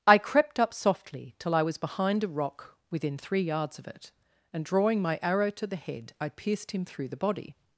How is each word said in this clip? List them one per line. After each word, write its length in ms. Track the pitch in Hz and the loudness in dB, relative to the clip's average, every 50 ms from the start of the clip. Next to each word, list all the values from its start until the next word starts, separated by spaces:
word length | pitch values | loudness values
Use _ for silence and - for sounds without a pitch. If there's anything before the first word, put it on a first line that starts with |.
| _ | _
I 100 | 208 208 | 10 8
crept 420 | 202 - - - 285 302 - - - | 8 8 4 4 4 4 4 0 0
up 140 | 233 - - | 0 0 0
softly 640 | - - 208 180 - - - - 127 123 127 - | 0 2 2 2 2 -4 -14 -12 -12 -12 -14 -16
till 160 | _ - 175 170 | _ -2 2 2
I 80 | 160 | 2
was 160 | 156 165 156 | 2 2 0
behind 460 | - - 147 - - 190 196 202 214 214 | -4 -6 -6 -2 0 0 2 2 0 -2
a 40 | |
rock 500 | 190 147 147 147 139 - - - - _ _ _ _ | -2 -2 -2 -2 -2 -4 -10 -20 -20 _ _ _ _
within 300 | 170 156 160 147 139 139 | -6 -4 -2 -4 -4 -6
three 240 | - - 196 196 185 | -6 -2 -2 0 0
yards 340 | 165 156 156 156 147 - | 0 -2 -2 -4 -4 -6
of 100 | - 131 | -14 -14
it, 280 | - - - - - _ _ _ _ _ _ _ _ - | -14 -16 -16 -18 -20 _ _ _ _ _ _ _ _ -8
and 100 | 165 156 | -8 -4
drawing 380 | - 185 190 202 220 226 208 | 0 2 4 4 4 2 2
my 180 | 185 165 160 - | 2 0 0 0
arrow 280 | - 175 185 202 208 208 | 0 0 2 2 0 0
to 160 | 202 - 220 | -2 -6 -6
the 80 | 196 196 | -6 -6
head 380 | 156 - - 139 123 113 113 - _ | -8 -6 -8 -8 -8 -10 -14 -10 _
I 80 | 151 151 | -8 -8
pierced 420 | _ - - 208 208 196 - - | _ -6 -2 -2 -2 -2 -4 -6
him 140 | - 190 180 | -6 -6 -6
through 240 | - - - 139 127 | -6 -6 -8 -6 -6
the 80 | 147 | -4
body. 380 | 135 - 202 202 - - - 139 _ _ _ _ | -2 -2 -2 -2 -4 -8 -14 -18 _ _ _ _